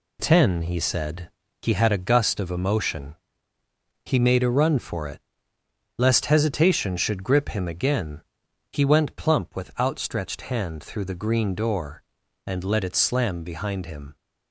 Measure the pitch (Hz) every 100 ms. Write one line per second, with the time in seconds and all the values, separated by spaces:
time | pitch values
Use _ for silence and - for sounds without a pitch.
0 | _ - - 175 120 85 82 87 - 87
1 | 78 82 82 _ _ _ - 95 113 101
2 | 90 120 107 - 90 87 95 107 - 78
3 | 69 - _ _ _ _ _ _ _ _
4 | - 131 123 123 123 127 160 143 - 85
5 | 73 71 _ _ _ _ _ _ _ -
6 | 127 123 - 151 151 - 175 165 98 90
7 | - 98 95 143 - 101 90 85 135 139
8 | 78 76 _ _ _ _ _ - 139 156
9 | 147 - 160 147 90 - - - 127 151
10 | - 110 92 - - 123 90 80 - 107
11 | 95 90 107 117 107 92 113 98 73 78
12 | _ _ _ _ - 92 92 107 95 -
13 | - 127 117 85 82 78 104 98 80 76
14 | 73 - _ _ _